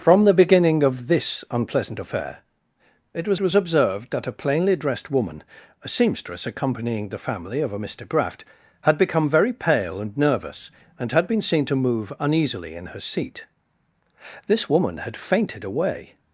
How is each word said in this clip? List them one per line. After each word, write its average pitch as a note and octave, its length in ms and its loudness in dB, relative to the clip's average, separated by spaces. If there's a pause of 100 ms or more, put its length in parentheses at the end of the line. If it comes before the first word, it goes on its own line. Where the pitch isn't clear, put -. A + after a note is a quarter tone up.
From G3 240 6
the G3+ 80 8
beginning E3+ 480 6
of C3 240 2
this - 460 0
unpleasant A2+ 480 -2
affair, E2 400 -6 (720)
it E3+ 140 -4
was G3 140 0
was F#3 120 0
observed C#3+ 600 2
that B2+ 160 -4
a A#2 100 -10
plainly E3+ 380 0
dressed C#3 340 -6
woman F2+ 320 0 (400)
a - 60 -10
seamstress - 580 -2
accompanying A#2 600 -4
the G2 100 -8
family G#2 420 -6
of A2+ 120 -4
a G2+ 80 -6
Mister G2+ 240 -10
Graft G#2+ 400 -4 (380)
had D3+ 140 4
become D#3+ 320 2
very F3 240 2
pale G2 460 -2
and G#2 180 -8
nervous, B2+ 540 -2 (300)
and A#2 100 -4
had E3+ 160 2
been A3 140 0
seen D#3 240 0
to C#3+ 100 -2
move A#2+ 460 -2
uneasily C3+ 560 -2
in F2 180 -12
her G2 60 -12
seat. - 460 -8 (1000)
This A3 220 0
woman C3+ 300 2
had - 180 -10
fainted F#3 480 -2
away. G#2 500 -6 (200)